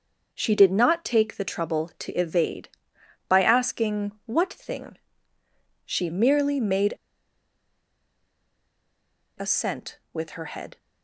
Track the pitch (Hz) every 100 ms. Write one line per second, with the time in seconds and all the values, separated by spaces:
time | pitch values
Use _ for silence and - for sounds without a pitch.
0 | _ _ _ - - 208 190 190 247 339
1 | - 233 220 - 190 - 170 156 170 _
2 | - - 170 170 156 - - _ _ _
3 | - _ _ 190 190 247 247 - 220 208
4 | 202 202 - 254 381 - - 156 - -
5 | _ _ _ _ _ _ _ _ - -
6 | 175 175 240 294 285 285 214 190 202 -
7 | _ _ _ _ _ _ _ _ _ _
8 | _ _ _ _ _ _ _ _ _ _
9 | _ _ _ _ 196 - 208 135 - -
10 | _ 165 165 - 156 - - - _ _